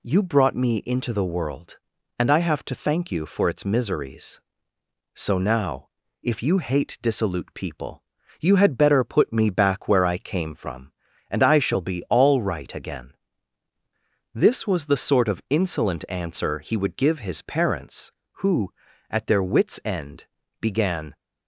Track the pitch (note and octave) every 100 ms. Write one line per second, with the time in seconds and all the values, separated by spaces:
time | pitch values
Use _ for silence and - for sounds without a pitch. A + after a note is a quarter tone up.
0 | A#2+ D#3+ F#3 C#3+ C3 - B2+ A2 - B2+
1 | B2 G2+ F#2 F2 D#2 C#2 E2+ - _ _
2 | _ - B2 D#3 E3+ D3+ - C3 E3+ E3
3 | F3 E2+ D2+ - F2+ - G2 A2 G#2+ D#2+
4 | C#2 B1 - - _ _ _ _ _ _
5 | _ - - F#2 F#2+ A2+ F#2 C2 _ _
6 | _ _ - A2+ B2+ F#3 C3 C#3 - -
7 | A#2 - G#2+ F2+ E2 - F2+ - B1+ -
8 | _ _ _ _ E3 G3 G3 B2 D3 C#3+
9 | A#2+ - - A2+ A2 F#2 G2 F#2 - G2
10 | F2+ F2+ - F#2+ D#2 D2 - C2 C2+ _
11 | _ _ _ G#2+ B2+ D3+ - G#2+ F2 F2
12 | - A#2 C#3 C#3 G2 D#2+ C#2 - D2+ C#2
13 | B1+ _ _ _ _ _ _ _ _ _
14 | _ _ _ G#2+ F3+ B3+ - F3+ - C#3
15 | - C3 A#2 F#2 _ D3+ F#3 - G#2+ E2+
16 | F2+ F#2 E2+ - E2 D2+ - A2 F#2 -
17 | C#3+ D#3 G2+ E2 - D#3 E3+ D#2 B1 -
18 | - _ _ - G3 D#3+ F#2+ _ _ _
19 | _ A2 - G2+ F#2 B2 - - A2 F2+
20 | C#2+ C#2+ - _ _ _ A2 G2 G2 E2
21 | D#2 - _ _